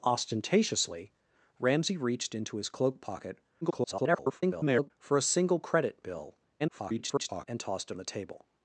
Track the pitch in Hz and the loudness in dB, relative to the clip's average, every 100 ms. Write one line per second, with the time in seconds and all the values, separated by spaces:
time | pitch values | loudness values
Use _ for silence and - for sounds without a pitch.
0 | 123 123 - 110 - 196 220 101 - 85 | 2 2 0 -4 4 4 4 0 -2 -6
1 | 98 _ _ _ _ _ 123 147 165 185 | -12 _ _ _ _ _ 2 4 2 0
2 | 123 123 - 113 110 107 - - 131 131 | 0 0 -4 -6 -4 -6 -6 0 0 0
3 | - 98 92 - _ _ 170 - 123 - | -10 -8 -10 -12 _ _ -4 -2 -2 0
4 | 131 170 - - 185 175 151 123 143 _ | 2 2 2 0 -2 0 2 2 2 _
5 | - 143 - 180 180 175 - 165 123 - | 0 2 4 2 2 2 2 2 2 -4
6 | - 85 73 _ _ _ 156 - 101 113 | -10 -8 -10 _ _ _ -2 -2 -4 -4
7 | - 139 - 92 - 120 - 95 - 92 | 0 -2 -2 -6 -6 -6 -4 -4 -4 -8
8 | 92 110 90 85 - _ | -6 -8 -8 -12 -18 _